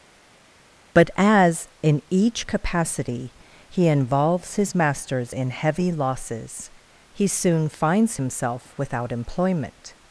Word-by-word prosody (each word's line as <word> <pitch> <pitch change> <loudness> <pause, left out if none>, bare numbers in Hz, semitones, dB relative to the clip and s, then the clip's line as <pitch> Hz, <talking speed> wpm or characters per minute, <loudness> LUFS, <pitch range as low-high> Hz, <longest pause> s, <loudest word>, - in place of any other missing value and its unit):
But 170 -1 +7
as, 185 -4 +5
in 150 -3 +3
each 210 +6 +1
capacity, 145 - -3 0.4
he 180 -3 +2
involves 145 - +1
his 205 -2 0
masters 140 -6 -1
in 130 -1 -4
heavy 155 +7 -1
losses, 130 - -6 0.4
he 200 -1 0
soon 165 -4 +2
finds 195 +10 +1
himself 125 -2 -5
without 130 -3 -5
employment. 155 +5 -4
155 Hz, 105 wpm, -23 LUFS, 130-180 Hz, 0.4 s, But